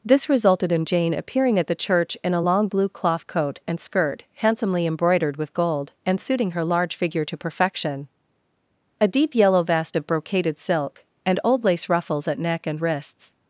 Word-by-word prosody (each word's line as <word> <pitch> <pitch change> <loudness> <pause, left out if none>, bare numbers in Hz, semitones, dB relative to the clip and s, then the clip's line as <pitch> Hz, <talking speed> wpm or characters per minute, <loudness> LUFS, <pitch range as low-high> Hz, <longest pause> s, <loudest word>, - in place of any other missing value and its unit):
This 265 +6 +4
resulted 195 - +3
in 165 -1 +1
Jane 170 -1 +1
appearing 255 +1 +1
at 170 - -1
the 170 - -1
church 170 -1 +1
in 180 - 0
a 170 - +1
long 185 +4 +2
blue 195 0 +1
cloth 170 -3 -2
coat 145 -5 -3
and 170 0 -4
skirt, 160 -7 -2
handsomely 215 -6 0
embroidered 160 -2 +1
with 155 -1 -6
gold, 160 -5 -2
and 185 0 +1
suiting 245 -9 -1
her 170 -1 -2
large 175 +1 0
figure 165 -3 -2
to 150 +2 -6
perfection; 160 -4 -2 0.9
a 210 - +6
deep 295 +10 +1
yellow 195 -6 +5
vest 165 -1 -1
of 155 -2 -1
brocaded 165 0 -1
silk; 155 -3 -3 0.2
and 185 0 +2
old 245 0 +3
lace 175 -4 +2
ruffles 170 -3 -1
at 150 - -1
neck 165 0 -3
and 155 0 -4
wrists. 160 -3 -4
170 Hz, 185 wpm, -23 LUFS, 160-190 Hz, 0.9 s, a